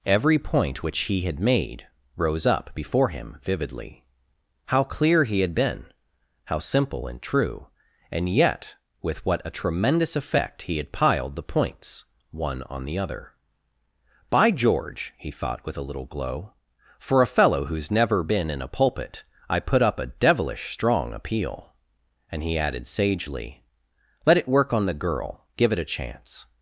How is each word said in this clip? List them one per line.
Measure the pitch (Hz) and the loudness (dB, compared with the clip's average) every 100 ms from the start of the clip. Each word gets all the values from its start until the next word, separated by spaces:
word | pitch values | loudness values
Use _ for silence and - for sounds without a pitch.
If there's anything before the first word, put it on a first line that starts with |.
Every | - 101 143 156 | 2 2 4 2
point | - 151 80 - | 2 0 0 -2
which | 80 - | -4 -4
he | - 95 | -2 0
had | 90 73 | -2 0
made | 113 120 58 60 - _ _ - | 2 2 0 -10 -18 _ _ -2
rose | 80 80 123 | -2 0 0
up | 85 - | 0 -4
before | - 73 127 123 | -10 -2 0 0
him | 71 57 67 | -2 -12 -10
vividly. | - 92 73 60 53 - _ _ _ _ _ _ - | -4 -2 -4 -6 -12 -16 _ _ _ _ _ _ -2
How | 135 | 0
clear | 135 - 156 170 123 | 0 0 2 4 4
he | 101 | 2
had | 92 | 2
been, | 82 135 65 - _ _ _ _ _ - | 0 -2 -4 -14 _ _ _ _ _ -6
how | 78 | -4
simple | - 135 135 64 62 | 0 0 0 -4 -8
and | 62 | -10
true, | - 139 90 52 - _ _ _ _ | -2 0 0 -4 -16 _ _ _ _
and | 85 90 | -2 0
yet | 104 165 - - - _ _ | 4 2 0 -12 -18 _ _
with | 82 78 90 | -6 -4 -2
what | 85 | -2
a | - | -2
tremendous | - 90 82 110 165 160 147 | -4 -2 0 2 2 0 -2
effect | - 147 55 - | -2 -2 -2 -8
he | - 78 | -4 -4
had | 69 | -4
piled | - 151 85 65 71 | 0 2 2 -2 -8
the | |
points | - 160 107 - - - - _ _ | -2 0 0 -4 -8 -8 -12 _ _
one | 78 76 65 64 | -6 -4 -4 -8
on | 67 67 | -8 -4
the | 87 | -4
other. | 90 57 - _ _ _ _ _ _ _ _ _ _ | -4 -8 -12 _ _ _ _ _ _ _ _ _ _
"By | 123 220 | 4 4
George," | 156 117 82 78 - - _ | 4 4 4 -2 -10 -14 _
he | 76 | -12
thought | - 64 60 - | -6 -4 -4 -6
with | 73 | -6
a | 69 | -6
little | 67 64 | -8 -8
glow, | 73 64 67 101 _ _ _ _ _ | -6 -4 -6 -8 _ _ _ _ _
"for | - 135 | 2 4
a | 127 | 6
fellow | - 175 73 73 | 6 4 4 -2
who's | 78 73 | -4 0
never | 107 117 101 | 2 4 2
been | 78 104 80 | 2 0 0
in | 71 | -4
a | 65 | -6
pulpit | - 135 - 60 - - _ - | 2 0 2 -10 -12 -20 _ -4
I | 87 | -2
put | - 131 | 2 2
up | 113 - | 2 0
a | 64 | -8
devilish | - 135 143 73 55 - | 2 2 4 -2 -6 -10
strong | - 113 110 60 | -2 0 2 -2
appeal." | 55 - 110 73 50 - _ _ _ _ _ _ | -8 -4 -2 -2 -6 -16 _ _ _ _ _ _
And | 80 | -6
he | 82 80 | -2 0
added | 76 64 60 | -2 -4 -4
sagely, | - 101 92 - 65 55 - _ _ _ _ _ _ 151 | 0 2 0 -4 -8 -10 -16 _ _ _ _ _ _ 6
"Let | 170 | 6
it | - | 6
work | 135 135 | 2 4
on | 113 98 | 2 0
the | |
girl, | 73 90 69 - - _ - | 0 -2 -2 -4 -10 _ 2
give | 117 | 2
it | 98 | 2
a | |
chance. | 78 - 62 - - - - _ | -2 -6 -8 -10 -12 -12 -14 _